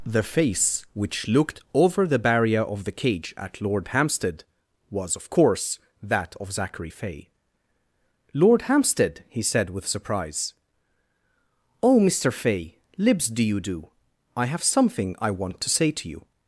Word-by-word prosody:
The 110 Hz, -1 st, 0 dB
face 130 Hz, -, +2 dB
which 105 Hz, 0 st, -4 dB
looked 140 Hz, +8 st, +1 dB
over 185 Hz, +1 st, +4 dB
the 140 Hz, -6 st, +2 dB
barrier 115 Hz, -1 st, +3 dB
of 100 Hz, -2 st, -8 dB
the -, -, -5 dB
cage -, -, -3 dB
at -, -, -12 dB
Lord 100 Hz, -3 st, -3 dB
Hampstead 135 Hz, -, 0 dB, 0.5 s
was -, -, -3 dB
of -, -, -15 dB
course -, -, +3 dB, 0.2 s
that -, -, -2 dB
of 100 Hz, -1 st, -11 dB
Zachary 95 Hz, -4 st, -6 dB
Fay. -, -, -11 dB, 1.1 s
"Lord 225 Hz, -, +5 dB
Hampstead!" 280 Hz, -1 st, +2 dB
he 115 Hz, -, -7 dB
said, 110 Hz, -3 st, +1 dB
with 95 Hz, +1 st, -9 dB
surprise. 95 Hz, -7 st, -3 dB, 1.3 s
"Oh, 250 Hz, +1 st, +7 dB
Mister 180 Hz, -9 st, +3 dB
Fay, 95 Hz, -8 st, -3 dB, 0.2 s
libs 200 Hz, -, +3 dB
do 115 Hz, +1 st, -1 dB
you 105 Hz, -2 st, 0 dB
do? 90 Hz, -6 st, -8 dB, 0.5 s
I 120 Hz, -, +1 dB
have 170 Hz, +7 st, -5 dB
something 195 Hz, -, +2 dB
I 110 Hz, -, -1 dB
want 95 Hz, -1 st, -7 dB
to -, -, -3 dB
say 160 Hz, -2 st, +4 dB
to 150 Hz, -, -8 dB
you. 75 Hz, -, -14 dB
110 Hz, 155 wpm, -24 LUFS, 95-155 Hz, 1.3 s, Oh